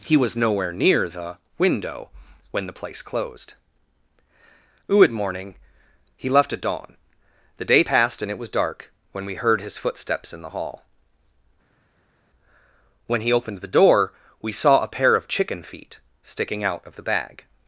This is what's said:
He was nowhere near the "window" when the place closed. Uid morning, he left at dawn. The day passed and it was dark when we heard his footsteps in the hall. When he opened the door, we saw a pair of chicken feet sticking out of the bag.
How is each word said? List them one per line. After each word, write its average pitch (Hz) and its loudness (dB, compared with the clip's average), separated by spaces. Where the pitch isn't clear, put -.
He 156 2
was 123 2
nowhere 101 0
near 117 2
the 87 -10
"window" 92 -2
when 98 -4
the 92 -10
place - -10
closed. 90 -8
Uid 196 8
morning, 98 -4
he - -8
left 139 4
at 113 -6
dawn. - -6
The - -8
day 135 6
passed 123 0
and 104 -6
it 101 -6
was 113 -10
dark 87 -4
when 98 -8
we 98 -8
heard 110 0
his 101 -8
footsteps - -4
in 82 -12
the 82 -12
hall. 82 -8
When 117 0
he 120 2
opened 110 -2
the 98 -10
door, 135 6
we 110 -6
saw 139 4
a - -6
pair 127 2
of 92 -2
chicken 95 -4
feet - -18
sticking 104 -6
out 92 -4
of 82 -20
the 101 -16
bag. 92 -4